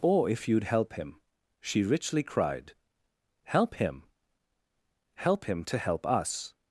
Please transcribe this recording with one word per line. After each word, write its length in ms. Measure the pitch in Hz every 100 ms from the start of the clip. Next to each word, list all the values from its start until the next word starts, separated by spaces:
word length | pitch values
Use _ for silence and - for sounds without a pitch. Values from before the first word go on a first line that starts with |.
"Oh 220 | 165 190
if 220 | 101 113 -
you'd 160 | 110
help 300 | 98 113 110
him!" 280 | - 73 - _ _ _ _
she 240 | - 107
richly 400 | 101 156 - 156
cried. 500 | 147 - 78 65 64 _ _ _ _ _ _ _
"Help 320 | - 165 233
him?" 280 | - 92 67 - _ _ _ _ _ _ _ _ _ _
"Help 300 | - 175 196
him 180 | - 87
to 120 | 82 123
help 280 | - 85 85
us." 460 | 117 76 - - _ _